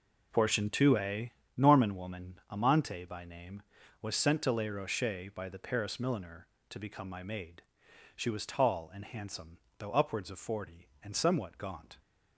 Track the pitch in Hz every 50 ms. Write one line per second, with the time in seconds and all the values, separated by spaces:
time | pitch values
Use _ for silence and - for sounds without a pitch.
0 | _ _ _ _ _ _ - 117 107 107 - - 104 104 - - 139 143 123 104
1 | 98 98 101 107 117 120 _ _ _ _ _ - 135 143 147 139 117 104 98 90
2 | 90 92 90 87 90 90 90 - _ _ 104 101 113 127 147 160 - - 101 87
3 | 90 87 90 87 87 87 85 85 87 90 98 101 - _ _ _ - - _ _
4 | - 110 110 - - 147 147 147 - 143 120 113 107 107 104 101 95 - - -
5 | 127 113 98 90 92 98 - 92 95 95 90 95 - - 131 120 104 98 - -
6 | 120 131 123 104 90 85 82 85 - _ _ _ _ _ - 101 104 104 - -
7 | 98 95 92 92 92 95 110 107 90 80 87 87 _ _ _ _ _ _ - -
8 | - - _ - - 120 107 104 - - - - 131 120 98 85 80 78 90 101
9 | 98 - - 113 104 98 - - 82 82 85 _ _ _ _ _ 107 101 - 143
10 | 147 - - 107 92 - 98 - - - 113 107 98 82 85 85 87 _ _ _
11 | - 101 104 - - 165 185 135 95 87 - - 101 95 90 80 - - - -
12 | _ _ _ _ _ _ _